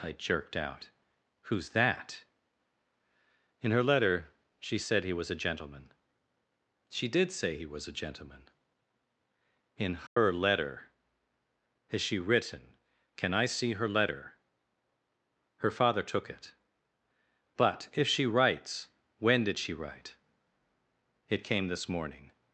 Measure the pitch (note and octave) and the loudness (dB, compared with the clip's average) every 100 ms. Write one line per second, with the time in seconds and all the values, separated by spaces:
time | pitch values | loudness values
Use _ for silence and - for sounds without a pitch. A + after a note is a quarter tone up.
0 | E2 D2 - E2 - F2+ D2 C#2 - _ | -8 -8 0 0 0 -4 -4 -8 -20 _
1 | _ _ _ _ - G#2 D#2 A2 A#2+ E2 | _ _ _ _ -4 -4 0 4 4 2
2 | - - _ _ _ _ _ _ _ _ | -8 -16 _ _ _ _ _ _ _ _
3 | _ _ _ _ _ _ A2+ A#2 B2 C#3 | _ _ _ _ _ _ 2 4 4 4
4 | G#2 F2+ E2 _ _ _ - G#2+ - G#2 | 4 2 -2 _ _ _ -6 -4 2 0
5 | F#2 F2 E2 E2 F2+ D#2 D2 C#2 C2 _ | 2 -4 -4 -4 -4 -4 -8 -16 -20 _
6 | _ _ _ _ _ _ _ _ _ - | _ _ _ _ _ _ _ _ _ -6
7 | B2 D3+ F#3 - F2+ D#2 D#2 D2 E2 D2+ | 0 2 0 0 -4 -4 -8 -10 -10 -8
8 | D#2+ - D2 C2+ C2 _ _ _ _ _ | -8 -8 -16 -20 -20 _ _ _ _ _
9 | _ _ _ _ _ _ _ - F#2+ E2+ | _ _ _ _ _ _ _ -4 -2 -2
10 | - - G#2+ F2 G2 G2 D2 C2 - _ | -2 2 2 4 4 2 0 -8 -18 _
11 | _ _ _ _ _ _ _ _ _ G#2 | _ _ _ _ _ _ _ _ _ -4
12 | - G2 F2+ A#2 - C#2 B1 _ _ _ | -2 -2 2 2 2 -14 -18 _ _ _
13 | _ - F#2+ G2 A#2+ - A#2+ G2+ A2+ G#2 | _ -4 0 2 0 0 -2 -2 0 2
14 | G#2 C#2+ - _ _ _ _ _ _ _ | 2 -2 -12 _ _ _ _ _ _ _
15 | _ _ _ _ _ _ A2 - B2 G#2 | _ _ _ _ _ _ -2 2 2 2
16 | F2+ G2+ - - - _ _ _ _ _ | -2 -4 -4 -16 -18 _ _ _ _ _
17 | _ _ _ _ _ - A#2 F2+ - - | _ _ _ _ _ 2 2 2 -6 -2
18 | C#3+ - C3 A2+ B2+ D#2 - - - _ | 0 2 2 4 4 2 -6 -12 -14 _
19 | _ _ A2 B2 G#2 - - D#2 D2+ C2+ | _ _ 4 4 2 -2 -4 -6 -10 -12
20 | - - _ _ _ _ _ _ _ _ | -18 -20 _ _ _ _ _ _ _ _
21 | _ _ _ G2+ - G#2 F#2+ F2 - F2 | _ _ _ -4 0 0 0 -4 -4 -4
22 | D#2 - C#2+ _ _ | -4 -10 -20 _ _